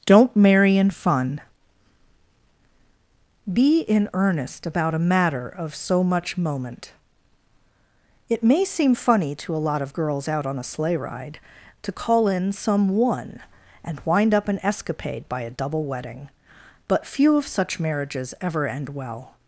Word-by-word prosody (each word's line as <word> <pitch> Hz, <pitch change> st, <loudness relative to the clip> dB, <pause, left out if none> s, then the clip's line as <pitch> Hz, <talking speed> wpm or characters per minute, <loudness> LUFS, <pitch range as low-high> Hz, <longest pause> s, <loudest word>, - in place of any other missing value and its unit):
Don't 220 Hz, +6 st, +8 dB
marry 195 Hz, -1 st, +7 dB
in 195 Hz, 0 st, +4 dB
fun. 135 Hz, -5 st, -1 dB, 2.1 s
Be 285 Hz, -, +4 dB
in 215 Hz, -6 st, +1 dB
earnest 180 Hz, -9 st, -2 dB
about 160 Hz, -1 st, -1 dB
a -, -, -1 dB
matter 170 Hz, -7 st, +1 dB
of 160 Hz, -4 st, -9 dB
so 180 Hz, 0 st, 0 dB
much 180 Hz, 0 st, -1 dB
moment. 140 Hz, -8 st, -6 dB, 1.4 s
It 230 Hz, 0 st, -1 dB
may 280 Hz, +12 st, +5 dB
seem 320 Hz, -10 st, +2 dB
funny 205 Hz, -, +1 dB
to 160 Hz, +3 st, -7 dB
a -, -, -2 dB
lot 150 Hz, -1 st, -2 dB
of 135 Hz, 0 st, -7 dB
girls 150 Hz, -2 st, -4 dB
out 150 Hz, -3 st, -2 dB
on 135 Hz, -1 st, -4 dB
a -, -, -8 dB
sleigh 160 Hz, +6 st, -3 dB
ride -, -, -10 dB, 0.4 s
to -, -, -5 dB
call 230 Hz, -2 st, +1 dB
in 190 Hz, +1 st, -1 dB
some 200 Hz, -1 st, +1 dB
one 230 Hz, +6 st, -1 dB, 0.4 s
and 165 Hz, -4 st, -9 dB
wind 205 Hz, +6 st, +3 dB
up 205 Hz, 0 st, +2 dB
an 200 Hz, -1 st, -1 dB
escapade 195 Hz, -5 st, -5 dB
by 125 Hz, 0 st, -6 dB
a 115 Hz, 0 st, -8 dB
double 145 Hz, +5 st, -4 dB
wedding; 130 Hz, 0 st, -9 dB, 0.6 s
but -, -, 0 dB
few 295 Hz, +2 st, +4 dB
of 290 Hz, -, -1 dB
such 190 Hz, -2 st, -3 dB
marriages 145 Hz, -5 st, -4 dB
ever 165 Hz, -5 st, -2 dB
end 140 Hz, 0 st, -7 dB
well. 130 Hz, -3 st, -11 dB
170 Hz, 155 wpm, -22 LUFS, 145-205 Hz, 2.1 s, Don't